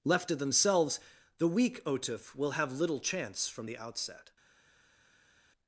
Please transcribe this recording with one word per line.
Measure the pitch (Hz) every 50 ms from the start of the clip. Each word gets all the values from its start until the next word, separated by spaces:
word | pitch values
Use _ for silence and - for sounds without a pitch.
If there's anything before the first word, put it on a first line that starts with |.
| _
Left | 156 175 175 - -
to | 170
themselves, | 135 143 139 - - - 202 196 175 160 - - - - - - - _ _ _
the | _ 165
weak | 170 170 226 247 233 - - -
otif | 156 139 127 - - 117 104 - - -
will | 131 143 143
have | 135 160 151 135 127 135
little | 170 165 156 123
chance | - - 185 185 139 104 92 - -
from | - - - 113
the | 113 120
outset. | 117 113 120 - - - - 85 - - - _ _ _ _ _ _ _ _ _ _ _ _ _ _ _ _ _ _ _ _ _ _ _ _ _ _ _